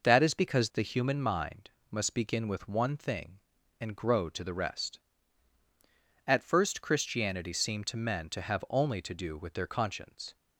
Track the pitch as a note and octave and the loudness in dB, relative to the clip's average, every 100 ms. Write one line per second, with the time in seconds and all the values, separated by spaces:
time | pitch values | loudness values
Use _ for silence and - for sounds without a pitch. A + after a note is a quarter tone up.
0 | - B2 D#3 - F#3+ C3+ A2+ - A2 B2+ | 8 8 8 2 2 2 2 0 -2 0
1 | B2 C#3+ B2 F2+ D2 - - _ _ G#2 | 0 0 0 0 -4 -8 -20 _ _ -2
2 | - - A2 A2+ A2 F#2+ - G#2 B2+ D3 | 0 -2 -2 -2 -2 -4 -2 0 0 -2
3 | - G2 E2 F#2+ _ _ _ _ A2+ G2+ | -4 -4 -6 -16 _ _ _ _ -8 -4
4 | A2+ A#2 E2 - F#2 F2+ F2 - - - | 2 2 2 -6 -6 -2 -4 -4 -10 -10
5 | _ _ _ _ _ _ _ _ _ _ | _ _ _ _ _ _ _ _ _ _
6 | _ _ - C3 - E3+ G3+ - - D3 | _ _ 2 2 4 2 2 -2 0 0
7 | - B2 G#2 F#2 E2+ F2+ - G#2+ G2+ A2+ | 0 -2 0 -2 -4 -2 -2 -2 -4 -4
8 | A#2 F#2 D#2+ - F2+ G2+ - B2+ D3 G#2 | -2 -2 -4 -8 -2 -2 0 0 2 -2
9 | - E2 E2+ D#2 E2+ - F2+ - G#2+ - | -6 -6 -6 -6 -6 -4 -2 -2 -2 -4
10 | - - - _ _ | -12 -14 -16 _ _